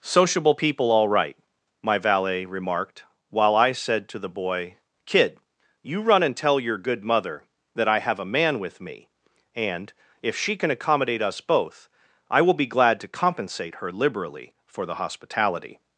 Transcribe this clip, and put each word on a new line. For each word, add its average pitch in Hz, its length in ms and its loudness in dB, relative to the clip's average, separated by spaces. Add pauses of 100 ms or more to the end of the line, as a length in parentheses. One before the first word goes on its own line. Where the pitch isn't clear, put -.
"Sociable 165 520 2
people 139 400 0
all 110 160 4
right," 90 280 0 (460)
my 107 160 0
valet 95 460 0
remarked, 92 580 -6 (280)
while 107 260 4
I 127 160 4
said 110 340 -4
to 110 120 -12
the 95 100 -8
boy, 90 480 -6 (300)
"Kid, - 320 2 (440)
you 175 200 -6
run 208 200 6
and 135 140 0
tell 143 240 2
your 113 180 -2
good 107 240 -4
mother 98 400 0 (320)
that 113 140 2
I 107 100 4
have 101 220 -2
a 95 120 -6
man 147 280 0
with 90 180 -8
me, 73 300 -14 (480)
and, 101 360 -4 (300)
if 113 140 -4
she 208 180 -2
can 180 160 -2
accommodate 127 500 0
us 101 200 -2
both, 110 480 -2 (420)
I 139 120 4
will 180 120 4
be 143 120 0
glad 117 340 4
to 95 80 -14
compensate 98 760 -4
her 90 80 -6
liberally 90 640 -6 (120)
for 92 200 -8
the 85 80 -6
hospitality." 87 880 -4 (160)